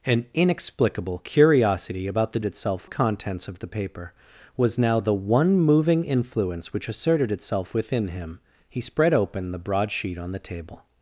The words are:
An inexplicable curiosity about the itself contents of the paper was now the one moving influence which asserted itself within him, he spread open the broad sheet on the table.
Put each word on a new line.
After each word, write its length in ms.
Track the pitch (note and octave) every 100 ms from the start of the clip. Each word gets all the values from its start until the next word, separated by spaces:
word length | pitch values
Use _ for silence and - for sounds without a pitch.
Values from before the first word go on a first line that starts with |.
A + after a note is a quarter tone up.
An 200 | - A#2+ B2
inexplicable 840 | - F3+ E3+ - - A#2 - F2+ F2+
curiosity 880 | - D3 D#3 C#3+ G#2+ F#2+ - F#2+ F#2+
about 260 | G2+ A2
the 60 | A2+ G#2
itself 440 | - G#2 F#2 -
contents 640 | - A#2+ G#2 - F#2 -
of 120 | F2+
the 80 | F#2
paper 460 | G#2+ G2 - F2 _ _ - - -
was 220 | A#2+ A#2+
now 220 | A#2 A2+
the 140 | G#2
one 460 | G2+ G2 A#2+ E3+ F#3+
moving 440 | D#3 D3+ D#3+ E3
influence 680 | E3 C3 A#2+ A#2 F#2 F2 -
which 160 | G#2 -
asserted 420 | A2 D#3+ D#3+ A#2+
itself 440 | G2+ - G2+ F#2
within 340 | A2+ - B2 G2
him, 320 | F2+ E2 E2+ _ _ _
he 100 | B2+
spread 320 | - - E3
open 380 | C#3+ G2 G2 F#2
the 80 | F2+
broad 320 | F2+ G2 G#2
sheet 280 | - G2 F2
on 140 | F2+
the 60 | F#2+
table. 460 | - E2+ D#2+ - _ _